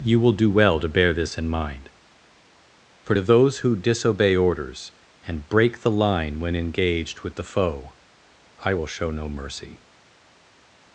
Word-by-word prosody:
You 115 0 +4
will 120 +1 +5
do 110 -1 +2
well 100 -5 +4
to 85 - -4
bear 90 +1 +3
this 80 0 -4
in 80 -1 -4
mind, 75 -4 -6 1.1
for 110 - 0
to 100 - +2
those 120 +7 +5
who 125 -2 +1
disobey 105 -2 +2
orders 85 -8 -2 0.3
and 75 -4 -9
break 115 +4 +2
the 120 - +1
line 95 -8 0
when 85 +1 -4
engaged 85 0 -2
with - - -10
the - - -8
foe 75 -9 -4 0.7
I - - 0
will - - -4
show 85 - -6
no 75 -1 -8
mercy. 70 -2 -12
90 Hz, 160 wpm, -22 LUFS, 80-110 Hz, 1.1 s, will